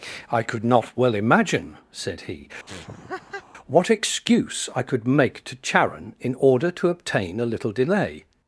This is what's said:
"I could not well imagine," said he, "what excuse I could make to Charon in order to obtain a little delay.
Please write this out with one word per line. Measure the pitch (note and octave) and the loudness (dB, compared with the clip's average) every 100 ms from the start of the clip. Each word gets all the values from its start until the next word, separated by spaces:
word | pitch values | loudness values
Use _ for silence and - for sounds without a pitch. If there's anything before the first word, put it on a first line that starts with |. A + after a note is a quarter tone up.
| - - - | -14 -16 -2
"I | A#2 | -2
could | A2+ A2+ | -2 -4
not | A#2 B2 - | 4 2 2
well | - B2+ | 0 2
imagine," | G#2 A2 F3+ G3 A#2 F2 - _ | 2 4 4 4 -2 -6 -16 _
said | - - E2+ | -10 -8 -8
he, | - D#2+ C#2+ - - F2+ - - - F#4 - G4 - - - | -12 -14 -14 -18 -16 -16 -16 -18 -12 -14 -12 -16 -16 -20 2
"what | D3 F3+ | 2 4
excuse | A3 - - - A#3 B2 - - | 0 0 -4 2 2 2 -6 -6
I | C3 | -6
could | B2 B2 A#2 | -2 -2 2
make | C#3+ C3+ - | 2 2 -2
to | - B2+ | -16 -10
Charon | - F#3 B2 D#2 E2 - | -2 0 0 -2 -16 -6
in | A#2+ C3 | -6 2
order | C3+ B2+ E3+ | 4 4 0
to | F3 F3 | 0 -2
obtain | F3 - C3 F#2 G2 | -2 -2 -2 -2 -4
a | A#2+ | -4
little | G#2+ A#2+ | -2 -4
delay. | G2+ C3+ G3+ G#2 D2+ _ _ | 0 0 2 0 -6 _ _